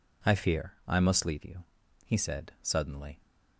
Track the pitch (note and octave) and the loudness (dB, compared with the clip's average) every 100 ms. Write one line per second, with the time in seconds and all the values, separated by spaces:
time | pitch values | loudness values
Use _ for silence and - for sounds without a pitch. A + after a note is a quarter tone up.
0 | _ _ - G#2 F#2 D#2 - _ - F2+ | _ _ 2 2 2 0 -4 _ -2 4
1 | F2+ F#2 F2 D2 - F2+ - _ _ _ | 4 4 0 -4 -8 -16 -18 _ _ _
2 | _ A2 - D2 D#2 _ - D#2+ D2 C#2+ | _ -2 -2 -6 -10 _ -4 -2 -2 -8
3 | C#2+ - _ _ _ | -12 -16 _ _ _